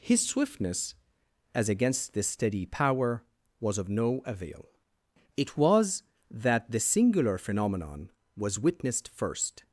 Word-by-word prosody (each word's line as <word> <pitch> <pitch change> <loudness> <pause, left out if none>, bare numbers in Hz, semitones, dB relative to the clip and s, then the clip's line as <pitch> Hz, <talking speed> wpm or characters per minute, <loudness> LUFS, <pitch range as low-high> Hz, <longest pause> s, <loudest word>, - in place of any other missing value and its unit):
His 240 0 +4
swiftness, 110 - -2 0.6
as 110 -3 +1
against 125 +6 +1
this 105 -1 0
steady 105 -5 -1
power, 130 - 0 0.4
was 105 -2 -1
of 100 -2 -4
no 115 +5 0
avail. 100 -8 -10 0.7
It 140 - -2
was 200 +6 +5 0.3
that 115 0 +1
the 115 - 0
singular 170 - +4
phenomenon 95 -7 -4 0.2
was 100 -1 -2
witnessed 135 -8 0
first. - - -4
115 Hz, 125 wpm, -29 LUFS, 100-140 Hz, 0.7 s, was